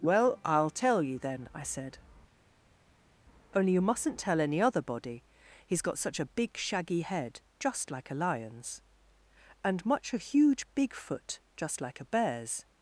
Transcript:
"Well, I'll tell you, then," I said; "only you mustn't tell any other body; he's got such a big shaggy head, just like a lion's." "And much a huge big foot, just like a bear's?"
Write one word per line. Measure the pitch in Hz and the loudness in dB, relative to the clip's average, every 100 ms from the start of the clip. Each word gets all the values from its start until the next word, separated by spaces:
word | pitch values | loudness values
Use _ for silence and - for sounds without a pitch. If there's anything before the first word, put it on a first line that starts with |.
"Well, | 156 202 247 - | 4 4 4 2
I'll | - 156 156 | 2 4 2
tell | - 254 220 | 2 2 2
you, | 139 131 | 0 -4
then," | 135 131 120 | -6 -6 -10
I | 151 | -10
said; | 143 - 131 - - - - _ _ _ _ _ _ _ _ _ - - _ | -8 -8 -10 -14 -20 -20 -20 _ _ _ _ _ _ _ _ _ -20 -20 _
"only | 196 190 | 2 4
you | 180 | 4
mustn't | 190 240 311 - | 4 2 -2 -2
tell | - 165 | 0 2
any | 147 156 | 2 4
other | 240 180 | 2 2
body; | 131 117 123 120 _ _ - - _ | -4 -8 -8 -12 _ _ -20 -20 _
he's | 175 | -2
got | 180 - | -2 -4
such | - 147 | -4 -4
a | |
big | 139 - 233 | -4 -2 -2
shaggy | - - 190 175 170 | -4 -4 -4 0 -2
head, | 160 180 120 - _ _ | -2 -4 -4 -10 _ _
just | 269 - - | -4 -4 -8
like | 135 - | -10 -8
a | |
lion's." | 139 180 131 110 117 - - _ _ _ _ _ _ - - | -2 -2 -2 -6 -12 -14 -14 _ _ _ _ _ _ -20 -4
"And | 196 185 | -2 0
much | 214 285 - | 0 -2 -2
a | 226 | -6
huge | - 285 294 262 - | 2 6 6 4 -2
big | - 269 | -2 -2
foot, | - - 147 - - _ - | -4 -8 -8 -6 -14 _ -10
just | 156 - | -8 -6
like | 127 - | -8 -10
a | |
bear's?" | 135 226 208 120 113 - - _ | -2 0 0 -2 -6 -10 -12 _